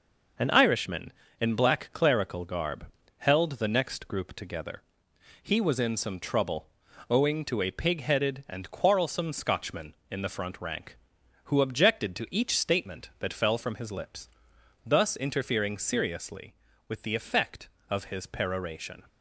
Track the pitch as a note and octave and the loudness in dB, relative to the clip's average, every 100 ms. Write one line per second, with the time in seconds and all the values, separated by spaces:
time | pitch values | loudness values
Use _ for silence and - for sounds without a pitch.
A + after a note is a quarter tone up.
0 | _ _ _ - C3 - C4+ A#2+ - E2+ | _ _ _ -4 2 6 6 4 -2 -6
1 | - _ _ _ A2+ A2 B2+ D3 - - | -8 _ _ _ 0 4 4 4 -2 2
2 | D#3+ A#2+ G2 F2 F2 F2 D#2 D#2 - _ | 4 4 0 -4 -4 -2 -2 -6 -10 _
3 | _ _ - D3 E3 C3+ G#2+ A#2 C3+ - | _ _ 4 4 4 0 2 2 0 -8
4 | - G2 F2+ - F2+ E2+ D2+ - _ _ | -6 -4 -4 -10 -8 -8 -8 -12 _ _
5 | _ _ - - - G#3+ F#3 B2+ A#2+ A2+ | _ _ -20 -20 0 2 4 2 2 0
6 | G#2+ F#2 - A#2 F2+ D#2 - _ _ - | -4 -6 0 0 0 -4 -6 _ _ -20
7 | - B2 D3 D3+ D3+ A2 F#2+ - E3+ F3 | 2 4 4 0 -2 0 0 0 0 0
8 | B2+ C#3 C#3 C3+ - F#2+ G2 - F3+ G3 | 2 2 2 -4 -10 -10 -10 2 4 4
9 | E3+ - E3 - - F#2 - F2+ D#2 - | 2 -2 -4 -4 0 0 -2 -10 -12 -18
10 | _ G2 F#2+ - F2+ - E2+ D#2 - - | _ -4 -4 -4 -6 -6 -8 -8 -10 -20
11 | _ _ _ _ - C#3+ C3+ B2 G3 A3 | _ _ _ _ 0 2 2 6 4 6
12 | G2 F2+ A#2 F#3+ A#3+ - - F3 G2 F2 | -6 -6 -4 -2 0 -2 0 0 0 -14
13 | - _ - - G#2+ A#2 B2 G#2+ A2+ F#2 | -16 _ -8 0 2 2 -2 -6 -8 -8
14 | D#2+ - - _ _ _ _ _ A2+ D3 | -8 -14 -18 _ _ _ _ _ 2 2
15 | G#3 - C#3 C3+ - A2+ G2+ G#2 - A#3 | 2 -2 -2 -2 0 0 0 -2 -2 -2
16 | B2 E2+ - F#2+ - _ _ _ _ A2 | -2 -4 -8 -12 -14 _ _ _ _ -6
17 | A2 A2 - A#3 - - - _ _ G2+ | -2 -4 0 -2 -2 -10 -20 _ _ -4
18 | - F#2+ - - F#2+ F#2+ F2+ D#2+ - - | -2 -8 -8 -4 -2 -2 -4 -8 -12 -14
19 | - _ | -20 _